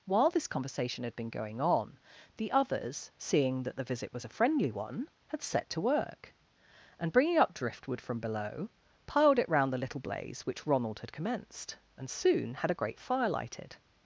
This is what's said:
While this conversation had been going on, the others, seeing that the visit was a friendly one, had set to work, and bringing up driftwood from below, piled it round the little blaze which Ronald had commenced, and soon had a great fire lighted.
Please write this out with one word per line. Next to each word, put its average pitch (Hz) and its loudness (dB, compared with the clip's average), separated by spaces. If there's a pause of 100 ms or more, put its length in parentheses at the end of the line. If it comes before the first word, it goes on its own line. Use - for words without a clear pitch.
While 226 4
this - 0
conversation 127 -4
had 120 -4
been 113 -4
going 113 -4
on, 135 2 (400)
the 220 -4
others, - -2
seeing 131 2
that 123 -6
the 131 -4
visit 123 -4
was 123 -8
a 120 -10
friendly 240 2
one, 110 -4 (200)
had - -6
set - -2
to 160 -4
work, - -2 (680)
and 165 -2
bringing 311 6
up 269 6
driftwood 123 -4
from 120 -4
below, 110 -4 (360)
piled 294 6
it - 0
round 139 4
the 127 0
little 127 -4
blaze 101 -6
which - -4
Ronald 123 2
had - -12
commenced, - -6 (200)
and 131 -10
soon 135 0
had 165 0
a 175 -2
great 107 -4
fire 254 0
lighted. - -6 (280)